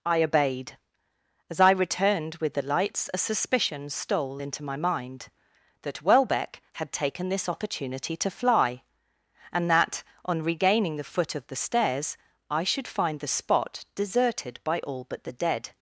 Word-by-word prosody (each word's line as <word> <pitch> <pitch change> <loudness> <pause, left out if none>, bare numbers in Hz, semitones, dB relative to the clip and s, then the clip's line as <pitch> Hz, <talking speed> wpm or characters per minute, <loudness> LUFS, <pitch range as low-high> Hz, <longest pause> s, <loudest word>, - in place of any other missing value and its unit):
I 170 -1 +4
obeyed. 140 -5 +1 0.7
As - - -8
I 190 0 +10
returned 185 -3 +1
with 155 -2 -2
the 140 - +1
lights, 145 +9 0
a - - -1
suspicion 185 - +1
stole 140 -1 -2
into 140 +1 -6
my 135 -1 -5
mind, 130 -7 -3 0.5
that - - -7
Welbeck - - +4
had - - -7
taken 180 +6 -2
this 190 -1 -1
opportunity 165 -7 -4
to 195 - 0
fly; 200 - +2 0.7
and 175 0 0
that, 165 0 +4 0.2
on 170 -3 -1
regaining 170 +1 +2
the 145 - -5
foot 165 +2 -2
of 140 -4 -7
the 130 - -10
stairs, 150 - 0 0.3
I 155 +2 +1
should 250 +8 0
find 155 -3 -1
the 145 - -7
spot - - 0
deserted 205 - 0
by 160 +2 0
all 130 -2 -7
but - - -9
the - - -7
dead. - - -2
160 Hz, 160 wpm, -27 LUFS, 140-185 Hz, 0.7 s, I